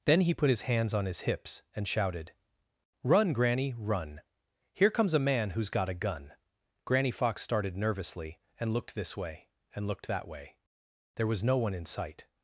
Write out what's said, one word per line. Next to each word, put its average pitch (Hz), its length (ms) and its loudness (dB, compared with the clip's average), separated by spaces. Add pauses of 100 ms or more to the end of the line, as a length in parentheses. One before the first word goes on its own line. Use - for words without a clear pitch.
Then 165 160 6
he 170 120 4
put 143 160 2
his 123 120 4
hands 113 320 0
on 101 120 0
his 92 160 -4
hips - 400 -4 (140)
and 104 120 -2
shouted: 87 440 -2 (720)
"Run, 180 300 4
Granny, 123 400 2
run! 95 480 -4 (520)
Here 208 180 4
comes 208 220 2
a 151 60 4
man 127 320 2
who's 107 180 0
got 95 200 0
a 95 40 -4
gun!" 85 400 -4 (520)
Granny 131 260 2
Fox 113 300 0
started 98 360 0
nervously 92 640 -4 (200)
and 113 140 -2
looked - 220 -4
this 101 200 -4
way 85 340 -8 (260)
and 104 120 -4
looked - 220 -6
that 95 200 -4
way. 73 300 -14 (580)
There 110 120 0
was 104 160 0
no 131 140 2
one 107 160 0
in 87 120 -6
sight. - 420 -6 (160)